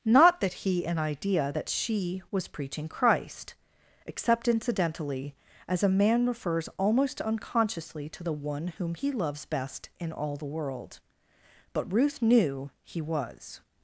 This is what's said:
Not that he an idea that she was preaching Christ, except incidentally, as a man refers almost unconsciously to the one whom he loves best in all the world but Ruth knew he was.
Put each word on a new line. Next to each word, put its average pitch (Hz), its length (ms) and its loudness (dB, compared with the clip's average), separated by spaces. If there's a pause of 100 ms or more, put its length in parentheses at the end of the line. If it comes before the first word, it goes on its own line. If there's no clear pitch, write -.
Not 302 380 8
that 190 120 0
he 180 320 0
an 170 120 -2
idea 156 560 0
that - 160 -4
she 185 520 -2 (100)
was 190 160 -2
preaching 147 400 -8
Christ, - 680 0 (500)
except 233 420 0
incidentally, 160 880 -2 (320)
as 180 160 0
a 196 60 4
man 214 380 4
refers 165 500 -2
almost 233 440 2
unconsciously 214 880 -2
to - 120 -14
the 160 100 -2
one 147 360 -4 (100)
whom 170 160 -2
he 277 200 -2
loves 156 320 -4
best - 440 -6 (100)
in 165 140 -6
all 147 240 -4
the 147 80 -8
world 139 560 -6 (760)
but 160 180 -4
Ruth 277 300 2
knew 151 480 4 (140)
he - 180 -6
was. 151 580 -6 (240)